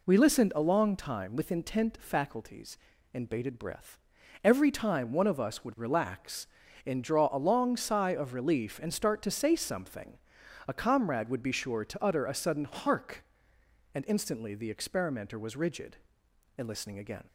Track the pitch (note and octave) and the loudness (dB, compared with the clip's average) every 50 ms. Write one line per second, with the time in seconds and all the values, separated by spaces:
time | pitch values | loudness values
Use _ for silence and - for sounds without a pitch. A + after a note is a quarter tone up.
0 | _ - F#3 G3+ C#4+ D4 - - A3+ F#3 - D3+ D3+ E3 F#3 G#3 G#3+ G#3 G3 - | _ 8 8 8 8 8 8 6 4 4 4 2 2 4 4 4 4 2 0 -2
1 | - C#3+ B2 G2+ F#2+ F#2 A2 C#3 D#3 - F#3 E3+ E3 - - A3 A3+ A3+ - - | -4 -6 -4 -4 -4 -4 -2 -4 -2 0 -2 -4 -2 -2 0 0 0 0 -2 -8
2 | - - - D3+ C#3 - - A#2 G#2+ - G#2+ G#2+ A2 - - - _ _ _ _ | -8 -2 -2 -2 -2 -2 -6 -12 -12 -12 -18 -16 -16 -16 -18 -20 _ _ _ _
3 | _ _ - B2+ A#2+ A2 A2+ A#2 A#2+ C#3 B2+ A#2 G#2+ F#2 - - - - - _ | _ _ -8 -8 -6 -4 -4 -4 -4 -4 -6 -6 -8 -8 -8 -8 -14 -20 -20 _
4 | _ _ _ _ - - - - - G3+ B3 C#4 D4+ C#4+ - - A3+ G#3+ F3 C#3+ | _ _ _ _ -20 -20 -18 2 6 6 6 8 6 4 4 2 0 0 2 0
5 | B2 A2+ B2+ E3 G3 G#3+ F3 C3+ A2+ G2+ - - - B2 - - A#2 A#2 D3 E3+ | 0 0 2 2 4 4 2 2 -2 -2 -4 -8 -12 -12 -8 -6 -2 0 2 2
6 | D3 F#2 F#2 - - - - - - _ _ - - - - - - - C3 C3 | 2 0 -6 -12 -12 -12 -12 -12 -12 _ _ -20 -20 -20 -20 -10 -6 -4 -4 -4
7 | A#2+ - D#3 D#3 D3+ C#3 - C#3 C#3 F3+ A3+ B3 B3 B3 B3 A#3 - - A3 G#3 | 0 2 4 4 4 4 2 2 2 4 4 4 2 2 0 -2 0 0 0 2
8 | G3 F#3 F3+ C3+ D3 B2+ B2 B2+ B2 E3 E3 B2+ A2 G#2 - - - E3 - - | 2 2 0 -2 -2 -4 -4 -2 0 2 2 2 0 -4 -8 -8 -6 -6 -4 0
9 | - G#3+ G#3+ G#3 - G3+ - - - D4+ E4+ D#4+ - - A#2+ F#2 F#2 - - G2+ | 0 0 0 0 -2 -4 -2 0 2 2 2 2 0 -6 -6 -8 -8 -10 -12 -14
10 | G2+ A2 - - _ _ _ - - - - - - - - - - A3 C4+ C#4 | -14 -14 -18 -20 _ _ _ -20 -20 -20 -20 -12 -8 -8 -6 -2 0 2 2 2
11 | A3+ E3+ C3+ A2+ A2 A2+ C3 A#2+ A#2 C3+ B2 - - C3+ A#2 A2 G#2+ - - - | 2 0 0 -2 -2 -2 -4 -2 -2 -2 -2 -2 -2 -2 -2 -2 -4 -6 -6 -2
12 | - G3+ E3+ D3+ B2 A2 C#3+ - - F3+ D#3 D3 D3 - - - - C#4+ B3 - | 0 2 2 2 0 -2 -4 -2 -2 -2 0 -2 -4 -6 -8 -4 0 2 0 0
13 | - - - - - _ _ _ _ _ _ _ _ _ _ _ _ _ - - | 0 -10 -16 -16 -16 _ _ _ _ _ _ _ _ _ _ _ _ _ -8 -8
14 | - - G#3 G#3 - - D3+ A2+ A2+ G#2+ G#2 G2+ A#2 A2 G#2 - - - - F#3+ | -2 -2 -2 -2 -2 -4 -6 -6 -6 -8 -6 -6 -6 -6 -6 -6 -8 -4 -2 -2
15 | F3+ D#3+ C3+ A2+ G2+ G2+ A2+ A2 G#2+ A2+ G#2+ C3+ E3 E3+ - - C2+ - - - | -2 -2 -4 -6 -6 -8 -8 -8 -8 -8 -4 -2 -4 -2 -2 -6 -12 -12 -14 -20
16 | - _ _ _ _ _ _ _ _ _ _ - B2 A2 G#2+ - - G#2+ G2+ G2+ | -20 _ _ _ _ _ _ _ _ _ _ -8 -6 -6 -6 -6 -8 -8 -10 -10
17 | G2+ G#2+ G#2+ - - - | -8 -8 -10 -10 -10 -14